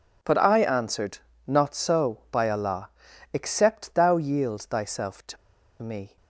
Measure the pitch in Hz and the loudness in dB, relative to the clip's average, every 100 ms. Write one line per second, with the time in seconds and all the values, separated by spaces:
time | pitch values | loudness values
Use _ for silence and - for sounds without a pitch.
0 | _ _ - 151 196 220 202 127 113 - | _ _ 0 4 6 4 2 0 -2 -6
1 | 104 - _ _ - 143 143 - - 165 | -6 -8 _ _ 0 0 0 -4 0 0
2 | 135 107 _ 123 113 104 101 95 101 _ | 0 -4 _ -2 0 0 -2 -4 -8 _
3 | - - - 147 - - 208 - - - | -20 -20 -10 -8 -6 2 2 2 -6 2
4 | 175 175 143 143 127 104 - 117 104 - | 4 2 0 -2 -2 -4 -4 -6 -4 -6
5 | 101 - - - _ _ _ _ 113 107 | -6 -8 -18 -20 _ _ _ _ -10 -10
6 | 95 _ | -12 _